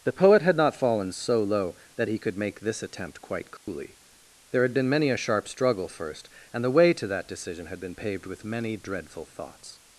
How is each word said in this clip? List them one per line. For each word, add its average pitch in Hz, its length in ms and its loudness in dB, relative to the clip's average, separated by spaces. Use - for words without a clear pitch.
The 127 100 0
poet 196 280 8
had 165 160 4
not 151 180 4
fallen 107 360 2
so 113 320 0
low 98 320 0
that 113 120 0
he 107 100 -2
could 101 180 -4
make 101 260 -4
this 110 200 -4
attempt - 400 -10
quite - 300 -8
coolly. - 460 -10
There 127 140 2
had 127 100 0
been 127 160 2
many 147 220 2
a 113 60 0
sharp 104 300 0
struggle 107 440 0
first, - 400 -10
and 120 100 -2
the 127 60 2
way 170 240 6
to 113 140 -4
that 95 200 -4
decision 87 380 -10
had 87 160 -10
been 90 140 -10
paved 98 300 -6
with 95 200 -10
many 110 320 -6
dreadful 85 480 -10
thoughts. - 560 -16